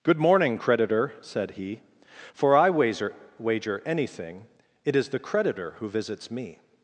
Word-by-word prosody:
"Good 170 0 +4
morning, 160 -6 +5
creditor," 115 -2 +2
said - - -6
he; 100 +3 -9 0.5
"for 140 -1 +4
I 185 - +8
wager 110 - 0 0.2
wager 110 -2 -2
anything 115 - -5 0.4
it 145 -1 0
is 135 - +2
the 130 - -2
creditor 210 +8 -2
who 110 - -7
visits 105 0 -6
me." 120 +1 -10
115 Hz, 150 wpm, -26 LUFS, 110-150 Hz, 0.5 s, I